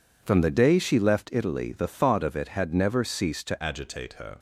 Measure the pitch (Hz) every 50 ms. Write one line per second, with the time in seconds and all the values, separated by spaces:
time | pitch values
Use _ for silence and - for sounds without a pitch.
0 | _ _ _ _ _ - 107 90 82 80 71 117 117 143 175 185 - - 156 113
1 | 98 104 104 101 - - - 120 107 95 71 64 62 60 62 - 87 87 - -
2 | 147 131 113 95 78 73 67 73 73 - - 98 92 80 78 90 95 101 117 127
3 | 117 - - - 104 80 71 - - - - - 78 78 71 73 69 - - -
4 | 62 58 - - 58 52 50 -